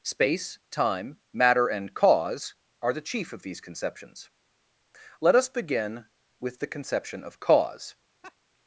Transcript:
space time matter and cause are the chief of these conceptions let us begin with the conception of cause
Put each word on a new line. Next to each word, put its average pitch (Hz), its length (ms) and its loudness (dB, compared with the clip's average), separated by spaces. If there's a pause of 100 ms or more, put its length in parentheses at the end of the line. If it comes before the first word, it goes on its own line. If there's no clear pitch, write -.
space - 540 -2 (140)
time 117 480 -4 (120)
matter 123 360 4
and 98 260 -6
cause 117 600 2 (260)
are 123 120 0
the 147 120 -8
chief 208 280 -6
of 104 100 -14
these 92 180 -10
conceptions - 680 -10 (920)
let 175 140 6
us 254 120 4
begin 117 600 -4 (320)
with 123 200 -6
the - 80 -4
conception 110 560 -6
of - 160 -14
cause - 560 2 (720)